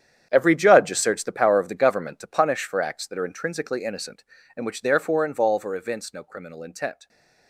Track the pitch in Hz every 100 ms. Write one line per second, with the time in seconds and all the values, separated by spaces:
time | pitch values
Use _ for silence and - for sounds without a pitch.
0 | _ _ _ 135 165 160 190 170 98 92
1 | 117 104 - - 110 101 87 95 131 104
2 | 78 71 - - 156 127 - 98 80 -
3 | - 92 90 - 165 165 - 127 110 95
4 | - 55 _ - _ - 113 - 127 151
5 | 160 156 156 131 110 107 101 95 95 110
6 | - 90 82 98 85 80 82 90 135 -
7 | _ _ _ _